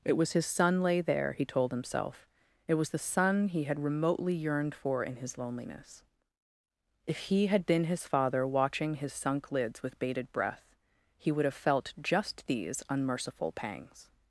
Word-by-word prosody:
It - - +4
was 165 -1 +3
his 170 -2 +3
son 180 +1 +4
lay 175 -1 +4
there, 70 - +1
he 140 - -1
told 130 -1 +1
himself, 125 0 -4 0.4
it 160 - +4
was 155 -1 0
the 160 - -2
son 195 +6 +3
he 165 -5 -1
had 145 0 -2
remotely 165 +5 +1
yearned 150 -3 -1
for 135 -3 -1
in 125 - -7
his 125 +1 -8
loneliness; 120 -1 -9 1.0
if 160 -1 -3
he 200 +1 +3
had 200 -3 +3
been 170 0 +4
his 170 +1 -2
father 130 -1 +2
watching 135 +3 +1
his 140 -2 -6
sunk 140 +1 -2
lids 125 -5 -2
with 130 0 -7
bated 130 -1 -3
breath, - - -3 0.4
he 160 - 0
would 150 -1 +2
have 140 - +1
felt 135 -1 +1
just - - 0
these - - -2
unmerciful 130 -8 -2
pangs. - - -10
145 Hz, 175 wpm, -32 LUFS, 130-165 Hz, 1.0 s, It